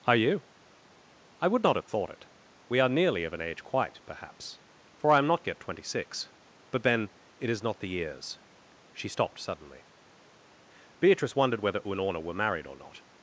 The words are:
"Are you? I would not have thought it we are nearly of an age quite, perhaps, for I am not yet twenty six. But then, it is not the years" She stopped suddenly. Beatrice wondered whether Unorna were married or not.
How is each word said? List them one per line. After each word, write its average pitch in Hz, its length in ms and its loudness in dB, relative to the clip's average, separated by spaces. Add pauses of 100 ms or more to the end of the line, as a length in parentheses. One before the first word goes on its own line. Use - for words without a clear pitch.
"Are 120 100 6
you? 135 260 2 (1000)
I 175 80 2
would 220 160 2
not 160 100 6
have - 120 -2
thought 92 240 -2
it - 160 -18 (420)
we 123 100 2
are 131 100 6
nearly 127 360 2
of 80 80 -4
an 82 80 -8
age 82 240 -8
quite, - 400 -2
perhaps, - 560 -16 (340)
for 151 160 2
I 143 80 8
am 143 80 4
not 165 180 0
yet 85 140 -4
twenty 95 240 -10
six. - 480 -6 (400)
But 117 140 -2
then, 117 240 2 (280)
it 123 120 -4
is 110 160 -2
not 110 160 -4
the 98 80 -6
years" 78 500 -6 (540)
She - 160 -10
stopped - 320 -4
suddenly. 73 460 -12 (1120)
Beatrice 170 340 4
wondered 127 240 4
whether 101 220 0
Unorna 95 420 -2
were 85 100 -6
married 95 320 -2
or 67 120 -14
not. 69 260 -20 (200)